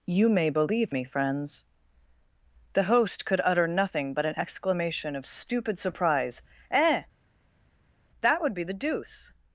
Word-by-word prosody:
You 195 +6 +4
may 180 -7 +3
believe 155 +5 0
me, 130 -1 -1
friends." 135 +1 -1 1.1
The 195 - +3
host 230 -1 +3
could 190 -1 +1
utter 175 -2 +3
nothing 170 -6 -1
but 150 - 0
an 155 -1 -3
exclamation 170 -6 -2
of 135 - -7
stupid 230 -5 -2
surprise 160 -9 0 0.3
"Eh! 310 +4 +4 1.2
that 335 - +4
would 285 - 0
be 175 -3 -5
the 190 +2 -6
deuce!" 305 +8 -3
175 Hz, 140 wpm, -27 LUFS, 150-210 Hz, 1.2 s, You